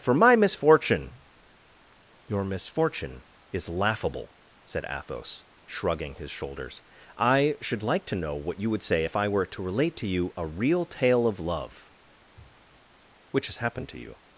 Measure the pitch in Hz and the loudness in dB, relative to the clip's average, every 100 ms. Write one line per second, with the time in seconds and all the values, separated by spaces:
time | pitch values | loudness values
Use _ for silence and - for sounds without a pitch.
0 | - 131 233 240 202 - 147 156 - 90 | 2 6 8 8 4 4 6 6 6 -2
1 | 67 - - - - - - - - - | -2 -16 -20 -20 -20 -20 -20 -20 -20 -20
2 | - - - 104 98 95 - - 160 - | -20 -20 -6 -4 -2 -4 -4 0 0 -2
3 | 69 65 - - - 92 - 87 104 110 | -10 -12 -20 -20 -8 -6 -4 0 0 2
4 | 82 67 57 - _ - - - - 69 | -2 -4 -12 -18 _ -20 -8 -8 -6 -10
5 | - 62 - - - - - - 92 80 | -8 -10 -10 -14 -18 -20 -14 -4 -2 -2
6 | 76 73 73 - 71 69 65 - - - | -6 -8 -10 -8 -8 -8 -10 -12 -18 -20
7 | - - 120 135 147 - - 110 107 175 | -20 -2 2 4 2 -2 -4 -4 0 -2
8 | - 95 80 73 76 87 110 107 - 85 | -2 -4 -2 -4 -4 -2 -2 0 2 2
9 | 80 104 104 101 90 - 92 101 165 - | 2 0 2 0 0 -4 -4 0 0 -2
10 | 104 90 90 - 82 80 127 175 165 - | -2 0 0 -2 -6 0 0 2 -2 0
11 | 127 123 117 92 82 82 65 - - - | 2 4 2 0 -4 -4 -6 -14 -20 -20
12 | - - - - - - - - _ - | -20 -20 -20 -20 -20 -20 -20 -20 _ -20
13 | - - - 135 - - 117 - - - | -20 -20 -4 -4 -2 -4 -4 -4 -10 -12
14 | 60 57 - | -14 -16 -20